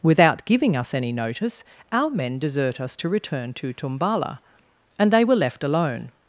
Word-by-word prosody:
Without 160 0 +6
giving 235 - +3
us 120 +1 -4
any 125 -3 -2
notice, 120 - -4 0.3
our 245 +7 +2
men 130 - -4
desert 135 -4 -2
us 130 0 -5
to 170 - -4
return 140 - -3
to 130 -1 -7
Tumbala, 140 - -3 0.6
and 210 +1 +4
they 225 +1 +7
were 260 +2 +5
left 145 - -1
alone. 145 -4 -1
150 Hz, 170 wpm, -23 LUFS, 125-210 Hz, 0.6 s, they